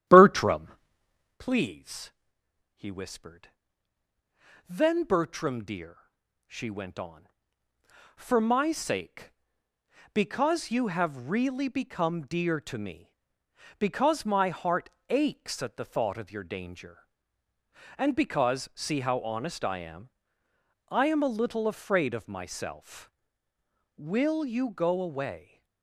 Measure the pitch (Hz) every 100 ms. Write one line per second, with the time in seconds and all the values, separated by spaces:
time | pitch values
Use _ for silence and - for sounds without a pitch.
0 | _ 180 196 - 104 78 80 - _ _
1 | _ _ _ _ - 247 120 73 69 -
2 | - _ _ _ _ _ _ _ 104 92
3 | 92 - 82 85 - _ _ _ _ _
4 | _ _ _ _ - - - 180 311 339
5 | 302 175 165 - 151 123 104 98 82 87
6 | _ _ _ _ _ - 120 101 92 98
7 | 90 78 101 _ _ _ _ _ _ -
8 | - _ - 240 220 247 302 311 - 101
9 | 82 - - _ _ _ _ _ _ -
10 | - 214 196 - 294 339 - 240 233 170
11 | 170 139 123 214 269 254 277 269 - -
12 | 165 170 139 170 175 156 - 117 101 80
13 | - _ _ _ _ _ - - 202 -
14 | 277 311 220 202 190 - 180 175 - _
15 | _ 254 294 - - - 120 - 117 147
16 | 110 101 104 104 87 98 90 90 90 85
17 | _ _ _ _ _ _ _ - - -
18 | 277 269 285 151 123 131 - - - 147
19 | 131 127 110 110 156 - 110 92 82 82
20 | 120 _ _ _ _ _ _ _ _ 202
21 | 285 311 285 214 240 226 220 - - 196
22 | 135 110 - 95 90 - 87 76 - -
23 | - _ _ _ _ _ _ _ _ -
24 | 151 220 294 311 285 226 254 190 170 180
25 | 180 139 135 85 - _ _ _